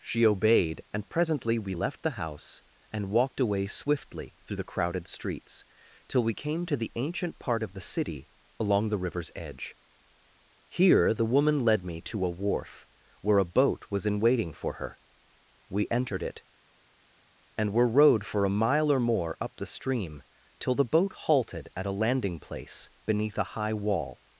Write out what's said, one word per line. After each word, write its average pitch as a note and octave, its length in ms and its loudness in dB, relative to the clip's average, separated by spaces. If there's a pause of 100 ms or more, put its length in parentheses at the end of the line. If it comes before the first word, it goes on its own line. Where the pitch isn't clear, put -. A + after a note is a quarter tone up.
She A2+ 220 2
obeyed, G#2 640 4
and G#2+ 180 -4
presently D3+ 500 0
we G2 160 -4
left F#2 300 -2
the C3 160 -4
house D#2 440 -6 (300)
and G2+ 180 -4
walked B2 300 0
away G2+ 260 2
swiftly - 720 -4
through G2 180 -6
the - 140 -6
crowded F2 360 -2
streets - 560 -6 (420)
till B2 160 2
we A2 120 0
came E3 300 -4
to D#3 120 0
the A#2 180 -4
ancient D#3 460 -4
part A2+ 240 0
of F#2 80 -8
the F#2+ 80 -10
city D#2+ 480 -2 (320)
along G2+ 300 2
the F#2 140 -2
river's F2 300 -4
edge. D2 400 -10 (920)
Here A2 440 4
the A2+ 140 0
woman C#3+ 380 2
led G#2+ 200 2
me E2+ 180 -6
to F#2 220 -4
a F2+ 60 0
wharf F2 560 -4 (360)
where G2+ 160 4
a F2+ 140 2
boat B2+ 380 2
was G2+ 160 -2
in G#2 140 0
waiting A2 320 2
for D2+ 220 -6
her. - 260 -8 (680)
We G2+ 220 -2
entered A#2+ 320 -2
it, - 220 -8 (1120)
and G#2 160 0
were A#2+ 160 4
rowed B2 340 6
for G2+ 220 0
a G2 120 2
mile C#3+ 360 2
or C3 80 2
more G2+ 400 0
up - 160 -6
the G2 100 -6
stream F2+ 560 -4 (380)
till B2+ 140 0
the B2 180 0
boat F#3 200 2 (140)
halted A#2+ 480 0
at G2 160 -2
a G2 80 -2
landing G#2+ 400 0
place - 500 -6 (180)
beneath G#2+ 300 0
a - 220 -4
high A2 140 -2
wall. G2 480 -2 (200)